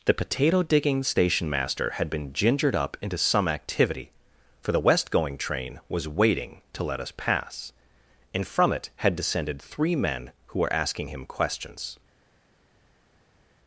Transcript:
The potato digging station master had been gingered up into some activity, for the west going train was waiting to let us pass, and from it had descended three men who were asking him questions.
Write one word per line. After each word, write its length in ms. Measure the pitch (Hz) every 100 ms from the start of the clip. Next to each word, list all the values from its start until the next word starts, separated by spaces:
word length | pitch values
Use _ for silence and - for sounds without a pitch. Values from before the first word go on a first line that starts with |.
The 100 | -
potato 480 | - - - 151 185
digging 400 | 170 151 143 135
station 440 | 131 - 90 - 80
master 440 | 69 67 - 60
had 180 | - 82
been 240 | 78 71
gingered 420 | 67 107 139 143
up 220 | 90 73 -
into 160 | 101 90
some 280 | - 107 87
activity, 640 | 76 - - 117 73 62 _ _ _ _ _
for 80 | -
the 80 | 82
west 320 | 87 170 -
going 260 | 87 76 69
train 420 | - 69 62 62 _
was 180 | 87 76
waiting 540 | 76 113 78 62 - _
to 100 | -
let 160 | 80 65
us 140 | 64
pass, 560 | - - 87 - - - _ _ _ _ _ _
and 140 | -
from 260 | 95 - 175
it 200 | 73 - -
had 200 | 101 85
descended 440 | - 87 76 71
three 360 | - - 160 170
men 340 | 85 64 - _ -
who 140 | 98
were 120 | 82
asking 360 | 80 76 - 78
him 160 | 80
questions. 760 | 76 - 80 - - - - - _ _ _ _ _ _ _ _ _ _ _ _ _ _ _ _